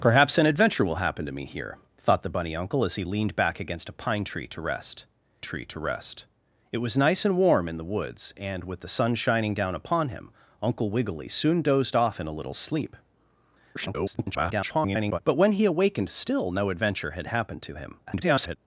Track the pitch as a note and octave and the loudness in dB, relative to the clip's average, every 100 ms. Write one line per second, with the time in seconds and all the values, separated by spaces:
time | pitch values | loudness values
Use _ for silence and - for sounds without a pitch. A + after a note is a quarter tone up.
0 | B2 B2 C#3+ - D3+ D3+ G#3+ - F#2+ D#2+ | 8 6 6 6 4 6 2 4 0 2
1 | F2 F2 D2 C2+ C#2 C#2+ G#1+ - _ _ | -2 -2 -6 -6 -8 -8 -8 -12 _ _
2 | - F#2+ F#2 F2 E2+ D#2+ F2+ C#3 G2 - | 2 2 2 -4 -2 -4 -2 0 2 0
3 | F2+ G#2 G#2+ - F2 - F2 E2+ - - | -2 0 0 2 0 0 -8 -6 -8 -6
4 | - G#2 G2 E2 B1 - D#2+ C2+ - - | -4 -2 -2 -6 -8 -6 -4 -4 -6 -12
5 | - _ _ _ - D2+ A#1 D#2+ D2+ A#1+ | -16 _ _ _ -10 -10 -8 -6 -4 -6
6 | - - - _ _ _ _ A2+ A#2+ C3 | -8 -14 -18 _ _ _ _ -4 0 4
7 | C#3+ F3+ G#3 F3+ F#3 B2+ E2+ E2 E2 G2+ | 4 4 2 4 6 4 2 -6 -4 -4
8 | C2+ A1 - - G2 F#2+ F2 F2+ - - | -4 -6 -10 -8 -8 -8 -8 -8 -4 0
9 | A#2 A#2+ - A2+ G#2+ G2+ F#2+ E2+ - E3+ | 2 2 2 2 2 0 -2 -4 -2 -2
10 | D3 G1+ - _ _ _ A2 A#2 G#2+ A2 | -2 -6 -14 _ _ _ -2 0 0 0
11 | G#2+ D#2+ B1+ - D3+ F3 D3+ C#3 B2+ A#2+ | -2 -4 -4 0 2 2 4 2 4 2
12 | A#2 - D#2 D#2 C2 C2+ - D#3 - - | 2 0 -6 -6 -6 -4 -2 -2 -4 -10
13 | _ _ _ _ _ _ _ - - E2+ | _ _ _ _ _ _ _ -8 -6 -2
14 | F#2+ - - - E2 G2+ F#2+ D#3 B2 G2+ | -2 -2 -4 -2 -2 -2 -2 0 0 0
15 | G#2 F2+ - C#3 G3+ G3 G#3+ D#3+ G3 G3 | 0 0 2 4 4 4 2 4 2 2
16 | G3 - - C4+ F#2 F#2 G2+ F2+ G#2+ F#2+ | -2 -2 -2 -2 0 0 0 2 0 0
17 | D#2 E2+ D2+ A#2 G#2 D2+ - D2+ - - | -4 -6 -4 -2 -2 -8 -10 -12 -12 -14
18 | - F#2 - C#3+ - - | -8 -2 2 2 0 -8